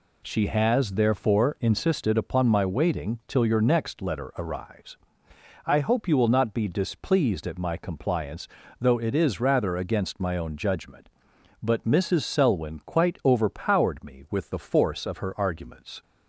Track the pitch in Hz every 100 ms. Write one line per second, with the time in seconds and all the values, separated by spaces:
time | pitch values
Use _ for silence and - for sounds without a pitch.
0 | _ _ - 113 95 110 110 120 104 95
1 | 107 107 110 101 127 - 117 104 165 156
2 | 110 110 - 127 127 104 98 98 175 127
3 | 85 117 - 135 117 110 113 165 - -
4 | 92 73 67 - 82 71 - - - -
5 | _ _ _ - - - - 147 143 247
6 | - 143 117 127 120 117 104 87 95 -
7 | - 190 139 85 87 87 90 85 - 80
8 | - 85 73 87 - - - - 127 120
9 | 113 135 160 90 127 135 101 87 92 110
10 | 92 - 92 90 82 76 101 92 - 69
11 | - _ _ _ _ _ 113 117 - 156
12 | 185 170 - - 135 90 78 78 - 160
13 | 175 - 139 123 107 - - 196 110 76
14 | 73 67 71 101 - 90 - 160 92 73
15 | 104 90 95 - 98 82 62 - - -
16 | _ _